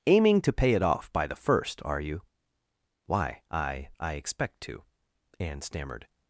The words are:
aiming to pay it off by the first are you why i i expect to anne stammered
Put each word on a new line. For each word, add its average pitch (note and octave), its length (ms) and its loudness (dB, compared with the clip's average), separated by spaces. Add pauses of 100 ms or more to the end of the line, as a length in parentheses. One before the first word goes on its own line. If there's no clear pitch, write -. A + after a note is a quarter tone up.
aiming G#3 340 6
to - 120 0
pay B2+ 200 2
it G2 80 4
off - 320 0
by D#2 140 0
the - 80 -6
first - 500 0
are D2 160 -2
you D2+ 220 -6 (800)
why E2 460 -4
i C#2 380 -6 (100)
i D#2+ 140 -6
expect - 480 -8
to - 240 -14 (560)
anne D2 180 -6
stammered C#2 480 -10 (220)